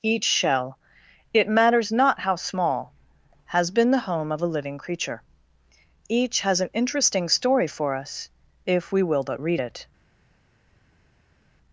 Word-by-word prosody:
Each 225 Hz, +1 st, +1 dB
shell, 130 Hz, 0 st, +1 dB, 0.5 s
it 220 Hz, -3 st, +4 dB
matters 225 Hz, 0 st, +4 dB
not 265 Hz, +4 st, +3 dB
how 190 Hz, 0 st, 0 dB
small, 175 Hz, -7 st, -3 dB, 0.5 s
has 175 Hz, 0 st, 0 dB
been 235 Hz, +6 st, +3 dB
the 260 Hz, -7 st, 0 dB
home 155 Hz, -3 st, -3 dB
of 155 Hz, +1 st, -4 dB
a 175 Hz, -, 0 dB
living 140 Hz, -3 st, -6 dB
creature. 175 Hz, +1 st, -6 dB, 0.9 s
Each 240 Hz, +1 st, +1 dB
has 195 Hz, -2 st, +2 dB
an 185 Hz, -, -3 dB
interesting 235 Hz, -, +1 dB
story 255 Hz, -2 st, +3 dB
for 145 Hz, -2 st, -4 dB
us 135 Hz, +1 st, -8 dB, 0.4 s
if 180 Hz, -1 st, -1 dB
we 195 Hz, -1 st, +2 dB
will 150 Hz, -6 st, 0 dB
but 135 Hz, -, -6 dB
read 165 Hz, +1 st, -1 dB
it. 120 Hz, -3 st, -7 dB
185 Hz, 145 wpm, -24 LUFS, 155-230 Hz, 0.9 s, it